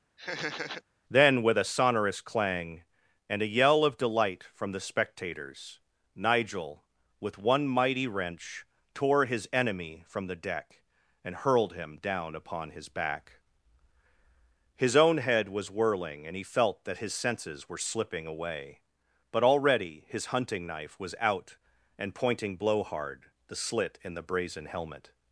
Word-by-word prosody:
Then, 135 -1 +8
with 115 0 +4
a - - +5
sonorous 110 -7 +2
clang, 90 -6 -2 0.5
and 105 +1 -1
a 110 - +1
yell 140 +7 +7
of 140 -6 +1
delight 110 -7 +1
from 100 -1 -8
the 95 - -5
spectators, 95 - -5 0.4
Nigel 110 -8 0 0.4
with 105 -1 -7
one 135 +7 +3
mighty 130 +1 +2
wrench 90 -7 -6 0.3
tore 140 0 +4
his 120 -5 -4
enemy 90 -10 -1
from 100 -1 -7
the 90 - -6
deck 85 - -7 0.4
and - - -8
hurled 115 -9 +3
him 80 -3 -11
down 85 -5 -4
upon - - -9
his - - -14
back. - - -5 1.4
His 125 0 +2
own 160 +1 +9
head 115 -7 +2
was 100 -1 -5
whirling 90 -9 -1
and 85 - -9
he 95 - -6
felt - - +1
that - - -6
his - - -4
senses - - -4
were - - -10
slipping 80 - -3
away, 80 -3 -8 0.5
but 115 +1 +1
already 130 - +4
his - - -5
hunting 120 -9 -3
knife 75 -2 -10
was - - -8
out - - 0 0.4
and 100 -1 -6
pointing 115 -6 -1
blowhard 105 +1 -2 0.2
the - - -12
slit - - -2
in 95 -3 -9
the 85 - -8
brazen 85 -2 -4
helmet. 80 -2 -10
100 Hz, 145 wpm, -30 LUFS, 85-125 Hz, 1.4 s, own